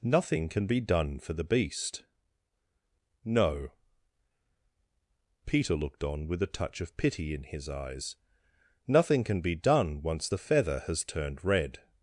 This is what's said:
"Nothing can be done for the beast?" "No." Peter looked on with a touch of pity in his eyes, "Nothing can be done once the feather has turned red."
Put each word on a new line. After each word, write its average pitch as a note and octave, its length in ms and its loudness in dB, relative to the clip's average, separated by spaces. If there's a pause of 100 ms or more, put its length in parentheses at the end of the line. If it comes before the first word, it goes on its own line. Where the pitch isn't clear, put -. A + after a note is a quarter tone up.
"Nothing A#2 480 2
can G2+ 180 0
be A#2 120 2
done D#2+ 400 2
for - 140 -8
the D#2+ 100 -4
beast?" - 600 -2 (1160)
"No." F2 480 2 (1700)
Peter D3 300 2
looked D2+ 280 -4
on D2 240 -4
with F2 140 -2
a G2 60 0
touch - 340 -6
of - 160 -10
pity D#2+ 360 -2
in D2 100 -6
his D2 260 -10
eyes, C2 460 -10 (720)
"Nothing C#3+ 360 6
can G2 180 0
be E2+ 140 0
done E2+ 460 2
once D#2+ 280 -2
the G2 100 -2
feather F2 500 0
has E2 160 -2
turned C#2+ 400 -6
red." F2+ 380 0 (220)